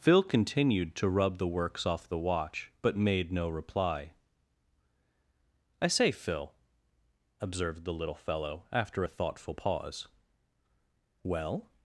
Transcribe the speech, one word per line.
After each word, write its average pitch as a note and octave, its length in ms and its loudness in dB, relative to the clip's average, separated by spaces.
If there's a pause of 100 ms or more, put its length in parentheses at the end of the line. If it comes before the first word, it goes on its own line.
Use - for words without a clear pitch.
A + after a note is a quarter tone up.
Phil F#3 220 8
continued A2 720 2
to - 120 0
rub F#2+ 300 2
the F#2 100 0
works F2 380 -2
off E2+ 240 -2
the E2+ 80 -4
watch, E2 540 -2 (100)
but A2 160 2
made F#2+ 340 2
no F2 160 0
reply. D#2+ 640 -2 (1700)
"I F#3 100 0
say, G3+ 220 2
Phil," D2+ 440 -6 (840)
observed F2 460 -4
the F2 80 -4
little D#2+ 220 -4
fellow, D#2 560 -6
after G#2 320 -2
a F2 80 -2
thoughtful - 460 -6
pause. - 560 -4 (1160)
"Well?" F2+ 480 -4 (120)